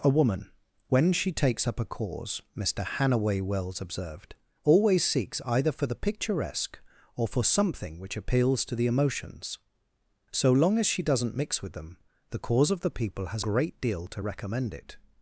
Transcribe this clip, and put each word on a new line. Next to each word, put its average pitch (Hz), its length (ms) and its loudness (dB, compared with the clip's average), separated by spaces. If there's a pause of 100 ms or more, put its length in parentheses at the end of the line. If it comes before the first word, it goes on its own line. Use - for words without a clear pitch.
"A 143 60 6
woman, 135 400 2 (380)
when 156 260 4
she - 180 0
takes 135 360 0
up 123 120 -2
a 113 60 -2
cause," - 560 -8 (140)
Mister 101 260 -4
Hannaway 107 580 0
Wells 95 400 -4
observed, 87 540 -10 (300)
"always 190 420 6
seeks - 400 -2
either 131 260 2
for - 140 -2
the 117 160 -6
picturesque - 800 -2 (360)
or 117 120 0
for 120 160 0
something 104 560 0
which 95 180 -8
appeals 123 480 2
to - 100 -6
the 120 120 2
emotions. - 720 -2 (720)
So 135 200 4
long 170 280 4
as 214 80 0
she - 160 -2
doesn't 123 340 0
mix - 240 -4
with 92 120 -10
them, 82 260 -12 (320)
the 110 80 -6
cause 135 320 4
of 185 80 0
the 175 120 -2
people 98 360 -4
has 95 160 -6
great 117 380 0
deal 90 280 -2
to 95 160 -8
recommend 101 520 -4
it. - 240 -16 (240)